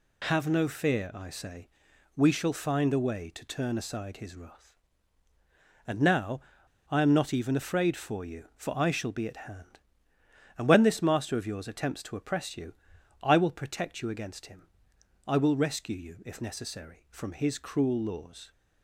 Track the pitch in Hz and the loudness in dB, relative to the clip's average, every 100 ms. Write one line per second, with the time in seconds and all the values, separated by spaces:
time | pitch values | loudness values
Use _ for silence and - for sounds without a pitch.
0 | _ _ - 160 151 160 156 - 156 120 | _ _ 0 0 2 2 2 2 2 2
1 | 95 101 92 - 98 87 - _ _ _ | -2 -10 -12 -10 -12 -12 -18 _ _ _
2 | _ - 151 147 165 143 151 143 143 135 | _ 4 4 6 -2 -2 -2 2 2 2
3 | 123 104 82 - - - 123 113 - 110 | 0 -2 -8 -12 -12 -6 -2 -2 -4 -8
4 | 98 95 98 90 82 - _ _ _ _ | -8 -10 -14 -14 -16 -20 _ _ _ _
5 | _ _ _ _ _ _ _ _ - 107 | _ _ _ _ _ _ _ _ -8 2
6 | 156 170 98 135 - _ _ _ _ 147 | 4 4 -2 -8 -10 _ _ _ _ 4
7 | 147 147 143 127 120 135 - 180 180 - | 6 6 4 0 0 -2 0 2 2 0
8 | - 101 87 82 - _ - 131 165 - | -8 -8 -8 -12 -16 _ -6 0 2 2
9 | 123 113 110 - - 95 - - _ _ | -2 -4 -6 -8 -14 -14 -18 -20 _ _
10 | _ _ _ - - - 120 196 226 - | _ _ _ -20 -18 -4 6 8 8 4
11 | 160 156 - 120 104 98 95 - 143 - | 2 2 2 -2 -2 -6 -8 -4 -4 -4
12 | - 156 - 185 - - 82 - _ - | -10 -12 -6 -6 -6 -12 -14 -16 _ -20
13 | _ _ 135 160 175 - - - 170 - | _ _ 4 6 6 -2 -10 -6 -6 -6
14 | 117 107 101 - - 92 _ _ _ _ | -6 -6 -8 -12 -18 -20 _ _ _ _
15 | _ _ - 139 147 139 151 - - 92 | _ _ 0 4 4 4 2 0 -6 -8
16 | 85 90 120 - 113 - 117 - 78 - | -8 -12 -14 -8 -8 -8 -10 -10 -14 -18
17 | _ - 107 87 143 135 - 147 135 120 | _ -10 -8 -2 -2 -2 -4 2 2 2
18 | 107 87 85 87 - _ _ _ | -2 -4 -10 -20 -20 _ _ _